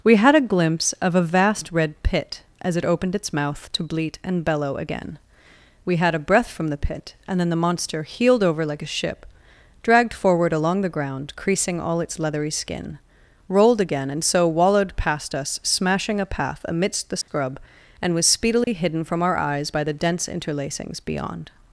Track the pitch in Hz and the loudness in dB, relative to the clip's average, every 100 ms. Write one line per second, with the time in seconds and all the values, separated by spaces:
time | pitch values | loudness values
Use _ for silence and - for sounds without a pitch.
0 | 220 226 247 302 240 180 160 160 - - | 8 8 8 6 4 4 4 2 -2 -2
1 | 185 180 170 185 196 208 151 165 156 156 | 0 2 2 4 4 0 -2 -2 -2 0
2 | - 170 - - _ _ 185 170 165 170 | 0 0 -4 -16 _ _ -2 0 0 0
3 | 185 196 - 151 143 147 - - 160 160 | 0 -4 -4 -2 -4 -6 -8 -8 -4 -4
4 | 160 - 185 180 165 151 143 135 156 - | -4 -6 -4 -2 0 -2 -2 -4 -6 -8
5 | - 151 _ _ _ - _ _ - 175 | -8 -14 _ _ _ -20 _ _ -2 2
6 | 175 165 147 202 240 - 160 143 - 160 | 2 0 2 2 2 -6 -6 -2 -4 -4
7 | - - - 185 175 165 170 175 - 156 | -12 -20 -4 -2 0 2 0 -2 -4 -6
8 | 151 - 247 247 185 156 156 147 156 - | -8 0 4 4 2 0 -4 -6 -8 -6
9 | 160 - - - - - - - - 233 | -6 -8 -14 -20 -20 -20 -20 -6 4 4
10 | 233 - 196 170 170 160 160 190 185 156 | 4 0 2 4 2 2 0 0 -2 -4
11 | 139 135 143 - - 190 - 170 165 170 | -6 -6 -10 -6 -2 0 -2 -4 -2 -2
12 | 156 - 156 151 151 - - - - 147 | -4 -4 -4 -2 -4 -6 -6 -10 -10 -14
13 | _ _ _ _ - 190 226 226 175 143 | _ _ _ _ 0 4 6 4 0 -2
14 | 135 147 - 180 170 160 185 202 196 - | -2 -2 0 4 4 4 4 4 0 -2
15 | 165 147 - 143 143 - - - 185 190 | -2 -2 -4 -6 -6 -6 -2 0 2 0
16 | - 208 190 - 135 147 - 165 202 - | 0 -2 -2 -2 -4 -6 -4 -2 -2 -4
17 | - 185 - 151 131 139 - - - - | -6 -8 -6 -4 -4 -6 -18 -20 -20 -6
18 | 180 170 165 - 233 233 240 185 175 160 | -2 0 2 2 2 2 0 -2 -2 -2
19 | 156 170 180 175 151 143 143 151 151 147 | -4 -2 0 0 -2 -2 -4 -2 -4 -2
20 | 170 170 - 175 160 147 143 - - - | -2 -2 -4 -6 -6 -6 -6 -8 -10 -10
21 | - 147 - - 156 _ _ | -8 -6 -6 -10 -14 _ _